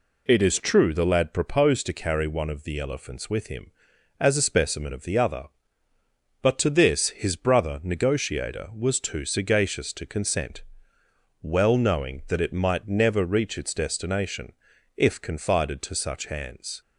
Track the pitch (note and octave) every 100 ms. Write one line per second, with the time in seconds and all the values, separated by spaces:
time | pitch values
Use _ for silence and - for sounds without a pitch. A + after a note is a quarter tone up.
0 | _ _ - A#2 F#2+ - - G#3+ G#2 D#2
1 | E2+ F2 E2 - E2+ C#3 D3 C3 - F2
2 | E2+ D#2 D#2 D#2 D#2 D2 D#2 D2 C#2 C2+
3 | - C2 - A2 - C2 - _ _ _
4 | _ _ C#3+ C#3+ - F2 D2 D2+ D2 C2
5 | - G#2 A#2 C2 C#2+ _ _ _ _ _
6 | _ _ _ _ C3 - D3+ D3 C3+ C#2+
7 | - - G2+ F2 B2 B2+ D#2+ C#2+ F2+ F2
8 | B2+ C#3+ - C#2+ A#1+ G#1+ F#2+ G#2+ B2 -
9 | - D#2 C2+ - G2 G#2+ G2 - D2 -
10 | - - G2+ - C2 - - - _ _
11 | _ _ _ _ D#2+ F2 G#2+ B2 A2+ D#2+
12 | C2 C2+ - E2+ E2+ F2+ F#2 F2+ - G2+
13 | A2+ G#2 F2 G#2 A2 - - - D2+ -
14 | E2+ G2 F#2+ - - _ _ _ _ -
15 | D3 - - D#2+ - F2+ D2+ C#2 - -
16 | - C2 - D2+ C2 - - - _